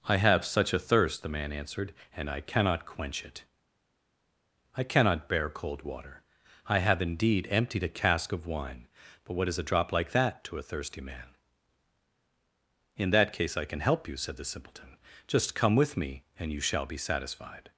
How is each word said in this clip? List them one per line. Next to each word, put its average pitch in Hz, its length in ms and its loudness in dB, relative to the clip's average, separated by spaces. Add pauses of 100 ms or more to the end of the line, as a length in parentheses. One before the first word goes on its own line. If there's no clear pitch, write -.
"I 104 120 4
have 95 260 6
such - 300 2
a 92 60 0
thirst," 101 420 2
the 76 140 -6
man 73 180 -4
answered, 76 400 -6 (220)
"and 73 140 -4
I 73 120 -4
cannot 95 460 0
quench - 360 -8
it. - 200 -18 (1300)
I 131 80 -2
cannot 104 460 4
bear 78 200 0
cold 73 340 -6
water. 67 400 -10 (440)
I 104 120 4
have 92 220 4
indeed 92 500 2
emptied 104 340 2
a 82 100 -4
cask 87 380 2
of 85 140 -6
wine, 67 420 -6 (360)
but 90 100 -8
what 90 140 0
is 87 100 -2
a 87 40 -4
drop 87 300 2
like 85 180 0
that 127 340 2
to - 120 -8
a 73 60 -6
thirsty - 380 -8
man?" 65 340 -14 (1600)
"In 95 140 0
that 104 220 4
case - 240 -4
I 76 80 -4
can 76 140 -6
help 147 300 0
you," 69 80 -8
said 71 200 -8
the 71 80 -12
Simpleton. - 520 -14 (300)
"Just - 280 0
come 110 220 4
with 143 200 2
me 69 280 -6 (120)
and 82 140 -4
you 73 100 -4
shall 73 240 0
be 76 120 -8
satisfied." - 680 -6 (100)